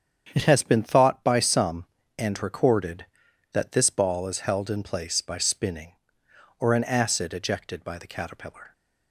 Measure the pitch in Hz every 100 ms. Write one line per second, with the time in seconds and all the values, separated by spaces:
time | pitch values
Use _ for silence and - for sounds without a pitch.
0 | _ _ - - - 139 - 117 110 135
1 | 131 - 131 120 - - 95 85 - _
2 | _ - 110 98 98 - 139 107 87 85
3 | - _ _ _ _ 104 - 127 - -
4 | 95 90 95 90 - 98 101 104 98 92
5 | 82 - - 87 - - 104 82 82 _
6 | _ _ _ - - _ 117 117 117 123
7 | 113 - 85 92 - 98 - 85 - 87
8 | - - 85 - - - - _ _ _
9 | _